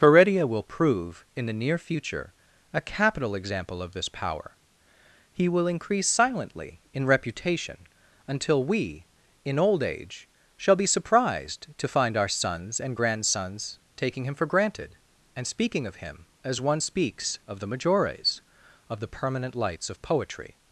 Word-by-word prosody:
Heredia 170 +3 +9
will 110 -4 -2
prove 95 - 0
in 125 - -4
the 115 - -3
near 130 +10 0
future 165 -3 -6 0.4
a - - +1
capital 165 - +1
example 95 -2 -5
of 90 -1 -11
this 90 -2 -3
power. - - -7 0.7
He 180 - +1
will 175 0 +2
increase 180 +2 -1
silently 235 -1 +2
in 135 -1 -3
reputation 135 - +1 0.5
until 140 0 +1
we, 130 - -2 0.4
in 140 +1 -1
old 195 +2 +4
age, - - -6 0.3
shall 195 - +6
be 195 +1 0
surprised 220 +4 +3
to - - -2
find 125 -6 +2
our 100 -2 +2
sons 90 +4 -1
and 125 -3 -6
grandsons 110 -2 0 0.2
taking 130 0 -3
him 140 +2 -5
for 165 - 0
granted 190 +6 0 0.4
and 125 0 -7
speaking 225 - -1
of 95 - -9
him 85 -1 -13 0.2
as 130 -1 -2
one 150 +3 +2
speaks 155 - -1
of 100 - -10
the 105 - -8
Majores, 165 - +1 0.5
of - - -7
the - - -7
permanent 130 -1 -4
lights 100 -8 -3
of - - -11
poetry. - - -3
130 Hz, 155 wpm, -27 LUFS, 105-175 Hz, 0.7 s, Heredia